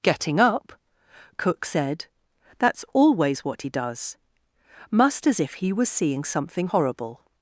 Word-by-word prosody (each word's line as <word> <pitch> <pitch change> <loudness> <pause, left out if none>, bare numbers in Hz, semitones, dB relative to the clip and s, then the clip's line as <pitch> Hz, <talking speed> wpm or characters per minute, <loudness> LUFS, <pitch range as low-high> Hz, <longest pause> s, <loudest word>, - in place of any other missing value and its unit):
Getting - - +1
up, - - +3 0.6
Cook - - -2
said: 150 -1 -3 0.5
"That's - - +1
always 200 - +4
what 140 - -6
he 140 - -7
does, 120 -3 -5 0.7
must 270 +7 +3
as 240 - +4
if 150 -3 -3
he 185 0 -3
was 245 +3 +2
seeing 145 -7 +1
something 165 +5 -3
horrible!" 130 - -2
155 Hz, 140 wpm, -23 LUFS, 140-215 Hz, 0.7 s, always